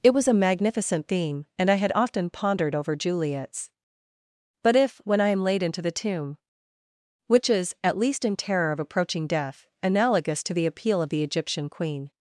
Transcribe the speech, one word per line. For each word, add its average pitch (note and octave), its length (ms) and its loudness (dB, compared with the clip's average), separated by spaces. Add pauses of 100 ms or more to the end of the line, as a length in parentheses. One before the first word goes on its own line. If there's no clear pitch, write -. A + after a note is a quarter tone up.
It B3 120 8
was C4+ 120 2
a B3+ 60 4
magnificent F#3+ 720 0
theme, D3+ 380 -4 (140)
and F#3 100 2
I G3 60 6
had G3 180 -2
often G3+ 360 -2
pondered F3+ 440 -2
over D3 220 -2
Juliet's D3+ 720 -4 (960)
'But A#3 120 4
if, C4+ 280 2
when G#3 160 2
I G3+ 100 4
am G3 140 0
laid F#3+ 180 0
into E3+ 200 -4
the E3+ 100 -2
tomb,' D#3 460 -6 (880)
which A#3+ 220 4
is, F#3 340 0
at F3+ 140 2
least C4 260 -2
in G3+ 120 0
terror F3 360 0
of D3+ 80 -4
approaching D#3+ 480 -4
death, D3 400 -4 (160)
analogous F#3+ 600 2
to F3+ 100 -6
the E3 120 0
appeal F#3 360 0
of D3 80 -4
the D3+ 140 0
Egyptian D3 460 -4
Queen." C#3+ 420 -8 (220)